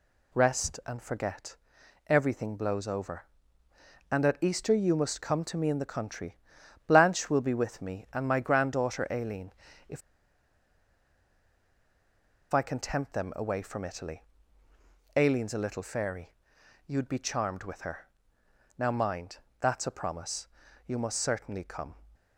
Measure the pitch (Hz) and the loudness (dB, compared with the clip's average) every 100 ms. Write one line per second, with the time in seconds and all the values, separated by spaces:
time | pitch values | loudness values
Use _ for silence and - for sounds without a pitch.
0 | _ _ _ 123 127 131 - - - 120 | _ _ _ 4 4 4 -4 -6 -8 -10
1 | - 113 104 - - - _ _ - _ | -6 -4 -4 -4 -16 -20 _ _ -20 _
2 | - 151 135 113 107 104 107 101 104 101 | 2 4 4 -2 -6 -2 -2 -2 -2 -4
3 | 95 85 - _ _ _ _ _ - - | -4 -10 -14 _ _ _ _ _ -20 -20
4 | _ 139 143 - 180 180 - 220 190 156 | _ 2 2 2 0 0 2 4 4 4
5 | 147 - - 156 165 165 156 143 135 - | 2 -2 -2 -2 0 -2 0 0 -2 -6
6 | 107 - 85 - _ - - - - 156 | -6 -8 -10 -12 _ -20 -20 -20 8 8
7 | 175 185 - 143 127 120 117 - 95 95 | 8 4 0 2 2 0 -2 -4 -8 -8
8 | - 127 131 131 123 135 135 131 123 123 | -8 -6 0 0 4 2 4 2 0 -2
9 | - 120 113 98 92 _ - - - - | -4 -2 -4 -6 -10 _ -20 -20 -16 -16
10 | _ _ _ _ _ _ _ _ _ _ | _ _ _ _ _ _ _ _ _ _
11 | _ _ _ _ _ _ _ _ _ _ | _ _ _ _ _ _ _ _ _ _
12 | _ _ _ _ _ 139 - 127 - 143 | _ _ _ _ _ 0 0 -6 -4 -4
13 | 139 107 92 - 107 98 98 110 90 - | -4 -6 -6 -6 -4 -4 -4 -8 -8 -8
14 | 85 80 _ _ _ _ _ _ - _ | -10 -12 _ _ _ _ _ _ -20 _
15 | _ 143 147 131 110 113 104 - 90 123 | _ 4 4 4 0 -2 -4 -4 -6 -4
16 | 101 90 85 _ _ _ - _ - 139 | -4 -6 -12 _ _ _ -20 _ -4 -4
17 | 127 131 - 127 104 95 101 - 90 80 | -2 -4 -2 -2 -2 -4 -10 -8 -8 -8
18 | - _ _ _ _ _ _ - 123 120 | -16 _ _ _ _ _ _ -4 -2 2
19 | 107 90 87 - _ _ 127 123 - - | 0 0 -8 -18 _ _ 0 0 -6 -4
20 | 90 82 85 - - - - - - 123 | -6 -6 -8 -10 -12 -20 -20 -20 -8 -4
21 | 113 - - 113 - 98 87 - 76 - | -4 -2 -2 -2 -4 -8 -8 -10 -12 -14
22 | - - _ | -20 -20 _